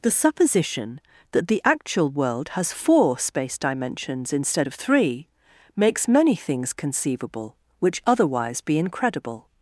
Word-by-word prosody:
The 235 - +3
supposition 195 - +2 0.3
that 175 - 0
the 215 -3 +1
actual 200 - +2
world 135 0 -3
has 185 -2 -2
four 295 - +3
space 130 -1 -3
dimensions 130 -1 -5
instead 145 0 0
of 135 - -8
three 170 - +1 0.5
makes 215 +4 +2
many 285 +2 +5
things 130 -7 -4
conceivable 125 -5 -5 0.2
which 180 -1 0
otherwise 130 - +1
be 155 -1 0
incredible. 170 - -4
150 Hz, 130 wpm, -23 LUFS, -, 0.5 s, many